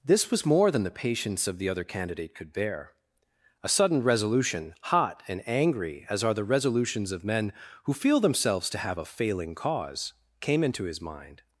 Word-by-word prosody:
This 200 Hz, -, +5 dB
was 230 Hz, -7 st, +1 dB
more 180 Hz, +7 st, +6 dB
than 110 Hz, -, +1 dB
the 90 Hz, -, -3 dB
patience 115 Hz, -2 st, -1 dB
of 95 Hz, -2 st, -5 dB
the 95 Hz, 0 st, -1 dB
other 90 Hz, -1 st, -3 dB
candidate 85 Hz, -3 st, -7 dB
could 80 Hz, -, -15 dB
bear. 105 Hz, +5 st, -5 dB, 0.7 s
A -, -, -4 dB
sudden 175 Hz, -9 st, +5 dB
resolution, 110 Hz, -8 st, +2 dB
hot -, -, +2 dB
and 95 Hz, +2 st, -7 dB
angry, 115 Hz, -, 0 dB
as 105 Hz, +2 st, -1 dB
are 110 Hz, -1 st, +3 dB
the 105 Hz, -1 st, -3 dB
resolutions 120 Hz, -4 st, +1 dB
of 95 Hz, -2 st, -7 dB
men 105 Hz, -1 st, -1 dB, 0.3 s
who 140 Hz, -, 0 dB
feel 280 Hz, -, +4 dB
themselves -, -, +3 dB
to -, -, -4 dB
have -, -, -4 dB
a -, -, -6 dB
failing 95 Hz, -8 st, -3 dB
cause, -, -, -4 dB, 0.3 s
came 150 Hz, +3 st, +2 dB
into 125 Hz, -9 st, -1 dB
his 85 Hz, -2 st, -6 dB
mind. 75 Hz, -4 st, -14 dB
105 Hz, 185 wpm, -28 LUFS, 90-135 Hz, 0.7 s, more